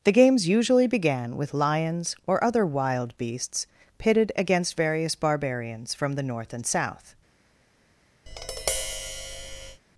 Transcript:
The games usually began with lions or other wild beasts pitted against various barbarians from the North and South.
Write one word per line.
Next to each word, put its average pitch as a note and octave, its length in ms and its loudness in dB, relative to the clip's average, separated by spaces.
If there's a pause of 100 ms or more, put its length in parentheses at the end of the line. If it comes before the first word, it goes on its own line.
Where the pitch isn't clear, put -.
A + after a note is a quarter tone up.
The G#3 80 6
games B3 360 6
usually A#3+ 400 4
began C#3 500 0
with C#3 160 -4
lions D#3+ 600 -2 (100)
or F#3 180 0
other A3+ 220 2
wild C3 540 -2
beasts - 480 -6 (320)
pitted A3 360 4
against F3+ 400 0
various D#3+ 380 0
barbarians B2 800 -4
from C#3+ 220 -4
the C#3 80 -4
North A#2 300 -6
and A#2+ 120 -8
South. - 500 -4 (2750)